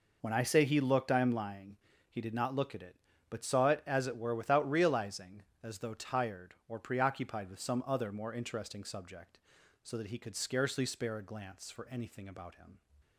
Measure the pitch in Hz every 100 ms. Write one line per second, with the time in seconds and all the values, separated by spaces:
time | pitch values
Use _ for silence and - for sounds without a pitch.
0 | _ _ 113 113 123 160 139 147 131 135
1 | - 127 127 117 101 98 98 101 _ _
2 | _ 120 113 113 123 135 139 101 90 -
3 | _ _ _ 113 - 131 135 151 - 135
4 | 127 113 117 117 113 143 143 156 175 127
5 | 101 - 92 101 - _ 117 104 117 110
6 | - 127 120 92 90 - - 113 - 127
7 | 131 135 123 110 95 95 - 123 131 135
8 | 110 104 110 117 120 113 101 104 98 101
9 | 90 90 82 _ _ _ _ _ - 117
10 | 101 117 113 - - 127 135 - 127 -
11 | 117 110 95 107 98 98 - - - 127
12 | 113 - 98 92 87 - 87 98 _ _
13 | _